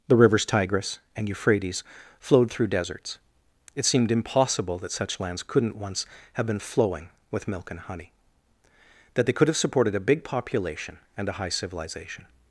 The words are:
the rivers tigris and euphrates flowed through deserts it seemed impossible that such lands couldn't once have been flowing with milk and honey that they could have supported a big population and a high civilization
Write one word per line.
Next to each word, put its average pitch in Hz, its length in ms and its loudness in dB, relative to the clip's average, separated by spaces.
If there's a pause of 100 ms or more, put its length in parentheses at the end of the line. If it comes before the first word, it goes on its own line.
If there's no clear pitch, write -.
the 135 80 8
rivers 110 300 8
tigris 95 540 -2 (160)
and 110 120 -4
euphrates 98 560 0 (360)
flowed 123 320 4
through 113 160 -2
deserts 90 500 -6 (580)
it 139 100 -4
seemed 117 260 2
impossible 113 680 0
that 90 120 -10
such - 280 -6
lands 87 240 -6
couldn't 117 340 0
once 98 280 -6 (280)
have 123 120 -2
been 107 140 -2
flowing 90 500 -2 (220)
with 107 160 -6
milk 95 240 -8
and 85 80 -10
honey 87 320 -14 (1040)
that 123 120 2
they 127 80 2
could - 140 6
have 156 100 0
supported 110 380 2
a 101 40 0
big 139 240 2
population 92 760 -6 (200)
and 101 120 -4
a 95 40 -6
high 92 160 -6
civilization - 760 -8 (240)